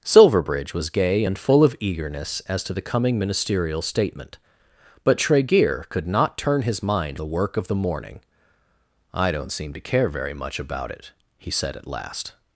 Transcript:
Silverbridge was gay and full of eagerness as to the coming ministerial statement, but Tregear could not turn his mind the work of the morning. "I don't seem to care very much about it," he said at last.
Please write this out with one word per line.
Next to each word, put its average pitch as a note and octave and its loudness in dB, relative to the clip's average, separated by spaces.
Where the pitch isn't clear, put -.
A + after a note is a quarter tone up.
Silverbridge E2+ 6
was D#2 -4
gay G2 2
and G2 -2
full C#3+ 6
of B2 2
eagerness D#2 -6
as F#2+ -2
to - -8
the F#2 -4
coming B2 0
ministerial F#2 -2
statement, - -4
but C3+ 4
Tregear C3 2
could E2 -4
not G#2+ 0
turn C#3+ 0
his G#2+ -2
mind E2+ -2
the D#2 -6
work E2+ -2
of G2+ -4
the G2+ -2
morning. F2+ -4
"I F2+ 0
don't C#2+ -6
seem D2+ -8
to - -12
care B2+ 0
very C#2+ -6
much C2 -8
about C2+ -6
it," - -16
he - -12
said - -4
at - -14
last. - -10